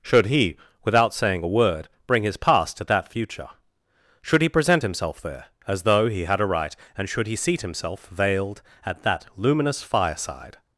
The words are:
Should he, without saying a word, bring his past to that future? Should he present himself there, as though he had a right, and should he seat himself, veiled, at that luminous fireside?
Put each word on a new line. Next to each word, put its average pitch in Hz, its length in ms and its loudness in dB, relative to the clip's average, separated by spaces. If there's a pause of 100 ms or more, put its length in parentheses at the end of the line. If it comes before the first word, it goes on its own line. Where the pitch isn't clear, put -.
Should 113 260 4
he, 120 300 0 (260)
without 117 300 4
saying 92 300 -2
a 87 100 -4
word, 95 340 0 (200)
bring 117 160 2
his 104 140 -2
past 110 400 2
to - 80 -10
that 101 260 0
future? - 380 -8 (720)
Should 156 200 2
he 160 80 0
present 160 340 2
himself 90 400 -4
there, 69 240 -10 (220)
as 95 160 -2
though 107 260 4
he 95 160 -4
had 95 160 0
a 104 40 4
right, 82 300 -2 (220)
and 98 120 -4
should 113 180 -4
he 110 80 -4
seat 170 260 -4
himself, 87 500 -8
veiled, 98 500 0 (240)
at - 180 -6
that 95 240 0 (100)
luminous 143 460 0
fireside? 78 760 -2 (180)